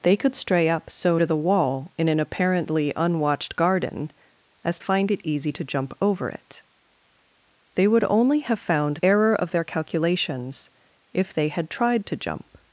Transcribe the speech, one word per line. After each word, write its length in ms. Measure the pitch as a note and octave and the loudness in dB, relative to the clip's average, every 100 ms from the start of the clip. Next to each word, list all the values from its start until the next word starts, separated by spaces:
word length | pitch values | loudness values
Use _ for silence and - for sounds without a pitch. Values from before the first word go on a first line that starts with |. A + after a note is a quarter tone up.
They 140 | F3+ G#3 | 4 4
could 180 | C4+ | 2
stray 360 | C4+ - F3+ D#3+ | -2 0 2 2
up 200 | E3 - | 0 -4
so 300 | - F3+ E3+ | -2 0 2
to 80 | E3 | 2
the 100 | D#3 | 2
wall 560 | D#3+ G3 C#3 C3+ D#3 - | 2 2 2 -2 -8 -2
in 100 | E3 | 0
an 100 | D#3 | 0
apparently 720 | D3+ - F#3 F3+ - D#3 D3 - | -2 -2 0 0 0 -2 -2 -2
unwatched 600 | E3+ E3 D3 C#3+ - - | -2 0 0 -2 -4 0
garden 540 | E3+ F#3+ D3+ - D3+ _ _ _ _ _ | 2 2 -2 -6 -10 _ _ _ _ _
as 160 | E3+ F3 | -6 -6
find 300 | - F#3+ G3 | -2 0 0
it 100 | G#3 | -2
easy 280 | D#3 D3 D3+ | -2 -2 -4
to 100 | - | -6
jump 300 | C#3+ C#3+ C3 - | -6 -4 -4 -2
over 280 | G3+ F#3+ C3 | -2 0 -4
it. 340 | - _ - _ _ _ _ _ _ _ _ _ _ _ | -8 _ -20 _ _ _ _ _ _ _ _ _ _ _
They 120 | - G3+ | 0 4
would 180 | A3+ | 4
only 340 | A3 G#3+ B3 D4 | 4 2 4 2
have 200 | C#4+ A3+ | 0 -4
found 380 | - D#3 D3 D3 | 0 0 2 2
error 320 | F#3 G#3 A3 A3 | 2 4 4 2
of 160 | E3+ | 0
their 120 | E3+ | -2
calculations 1040 | E3 E3 D#3+ E3 E3 F3+ - C3 B2+ - - _ _ _ _ | -2 -4 -2 0 0 0 -2 -6 -8 -10 -16 _ _ _ _
if 200 | F#3 F#3+ | -4 -2
they 160 | - D3+ | 0 0
had 200 | F3 D#3+ | -2 -6
tried 360 | - A#3+ A#3+ - | -2 0 0 -2
to 80 | - | -6
jump. 420 | - D#2 - - _ | -6 -8 -12 -20 _